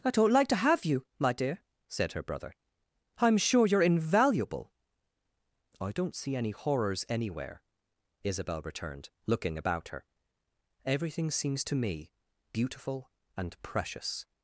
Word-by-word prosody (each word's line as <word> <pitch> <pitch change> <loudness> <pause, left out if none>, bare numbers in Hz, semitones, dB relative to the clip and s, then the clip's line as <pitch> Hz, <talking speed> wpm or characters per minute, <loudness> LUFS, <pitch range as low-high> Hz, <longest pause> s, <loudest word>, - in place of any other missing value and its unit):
"I 260 - +3
don't 220 -3 +6
like 270 +2 +7
to - - +3
have 320 +3 +5
you, 135 -4 0
my 130 -4 +4
dear?" 130 +7 -3 0.3
said - - -2
her - - -6
brother. - - -8 0.7
"I'm 230 -2 +6
sure 235 +3 +6
you're 195 -4 +5
invaluable." 175 - +3 1.1
"I - - -4
don't 180 -2 -3
see 135 -1 -4
any 115 -4 -2
horrors 105 -5 -1
anywhere," 105 - -5 0.6
Isabel 85 -4 -3
returned, 75 -2 -9 0.2
looking 80 - 0
about 80 +1 -2
her. - - -11 0.8
"Everything 155 +3 -1
seems 140 -2 0
to 145 - -1
me 95 - -3 0.4
beautiful 130 +2 -4 0.3
and 90 -3 -8
precious." - - -4
135 Hz, 135 wpm, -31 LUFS, -, 1.1 s, like